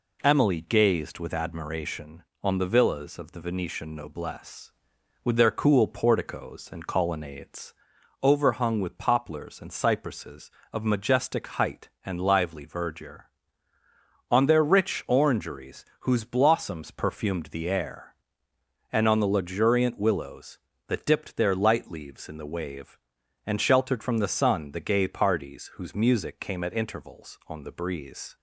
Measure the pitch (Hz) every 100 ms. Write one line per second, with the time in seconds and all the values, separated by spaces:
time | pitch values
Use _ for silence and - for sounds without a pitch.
0 | _ _ 139 147 110 82 85 110 104 87
1 | 76 - 85 82 82 85 76 80 76 -
2 | 78 80 _ _ 101 95 92 117 117 73
3 | 73 - 78 85 87 92 87 - 80 78
4 | 76 78 82 71 - - - _ _ _
5 | _ _ 120 117 113 - 143 139 107 -
6 | 120 104 - 69 65 - - 82 80 95
7 | 87 78 76 69 - - - _ _ _
8 | _ _ 135 143 143 113 120 113 90 -
9 | - 120 - 76 71 - 85 - 120 107
10 | 85 - - 73 - _ _ 117 110 101
11 | - 131 - 120 - - 104 - - _
12 | - 87 92 98 87 78 71 87 85 80
13 | 73 65 _ _ _ _ _ _ _ _
14 | _ _ _ 127 135 156 151 190 185 -
15 | - 127 147 117 82 69 65 - _ _
16 | - 123 110 127 143 160 - 85 78 -
17 | 101 - 104 92 80 85 82 95 76 -
18 | - _ _ _ _ _ _ _ _ 120
19 | 110 110 101 101 90 92 113 123 123 123
20 | 107 92 69 67 - - _ _ _ 92
21 | - 151 - - 107 95 104 117 - 82
22 | 71 65 - 78 76 82 76 69 67 _
23 | _ _ _ _ - 104 - 131 131 120
24 | - 113 101 - 131 92 73 85 80 101
25 | 95 - 101 87 71 69 - - 87 101
26 | 117 117 80 - - 92 87 110 110 80
27 | 69 65 - - - 78 71 73 90 87
28 | 69 - - _